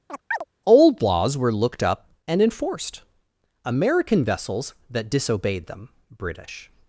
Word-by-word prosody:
Old 315 -6 +8
laws 115 +11 +1
were 125 -3 0
looked 115 +3 -2
up - - -1 0.2
and 170 +5 0
enforced. 265 - -2 0.6
American 235 - +1
vessels 110 -2 -5
that 115 -3 -6
disobeyed 100 - -2
them - - -15 0.2
British. - - -12
125 Hz, 115 wpm, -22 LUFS, -, 0.6 s, Old